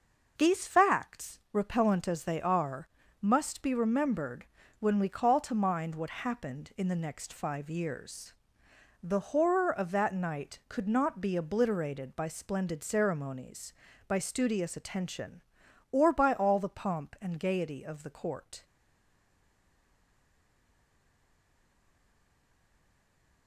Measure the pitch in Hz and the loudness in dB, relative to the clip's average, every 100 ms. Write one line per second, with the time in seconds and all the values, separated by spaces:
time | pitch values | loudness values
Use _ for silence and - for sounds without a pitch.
0 | _ _ _ - 320 381 - 349 381 175 | _ _ _ 2 4 4 4 6 6 4
1 | - - - - _ 208 202 240 220 185 | -2 -14 -16 -16 _ -4 0 2 4 2
2 | 185 165 - 160 - 185 143 135 - _ | 0 -4 -2 -2 2 2 0 -6 -14 _
3 | _ _ 202 262 294 - 277 247 226 247 | _ _ 2 2 2 -6 -4 0 2 2
4 | 294 190 135 127 - _ - _ 214 208 | 0 -2 -4 -8 -16 _ -20 _ 0 2
5 | 196 - 240 277 - 220 190 170 165 156 | 0 2 4 4 2 0 0 0 -4 -6
6 | 160 - 247 240 139 131 151 - 185 175 | -8 -6 -6 -6 -8 -10 -12 -4 -2 -2
7 | 160 - - - 160 143 147 165 165 - | -4 -8 -16 -8 -6 -6 -6 -4 -4 -6
8 | - - - _ _ _ _ - - _ | -12 -16 -18 _ _ _ _ -20 -20 _
9 | 170 196 - 294 339 370 359 - 180 196 | -2 -2 2 4 6 4 2 0 0 2
10 | 208 185 175 147 139 - _ - 196 240 | 0 0 -2 -4 -8 -14 _ -4 0 2
11 | 294 233 196 175 160 202 233 190 147 139 | 2 0 -2 -2 -2 2 2 2 -2 -6
12 | 131 - 160 - - 190 185 156 - 214 | -10 -6 -6 -8 -4 -2 -2 -4 -2 2
13 | 208 160 139 131 - - - _ - - | 2 2 -4 -8 -12 -16 -18 _ -20 -20
14 | _ 196 - - 254 214 170 - - 190 | _ -2 -2 0 0 2 -2 -6 -6 -4
15 | 180 - 107 135 _ _ - _ _ 262 | -4 -6 -10 -14 _ _ -20 _ _ 4
16 | 320 285 277 247 196 202 190 - 202 165 | 6 6 4 4 4 2 0 -4 -4 -4
17 | 143 - 190 165 185 185 160 139 156 151 | -6 -10 -8 -4 -2 -2 -2 -6 -10 -12
18 | 147 - 175 131 _ - _ _ _ _ | -12 -8 -6 -6 _ -20 _ _ _ _
19 | _ _ _ _ _ _ _ _ _ _ | _ _ _ _ _ _ _ _ _ _
20 | _ _ _ _ _ _ _ _ _ _ | _ _ _ _ _ _ _ _ _ _
21 | _ _ _ _ _ _ _ _ _ _ | _ _ _ _ _ _ _ _ _ _
22 | _ _ _ _ _ _ _ _ _ _ | _ _ _ _ _ _ _ _ _ _
23 | _ _ _ _ | _ _ _ _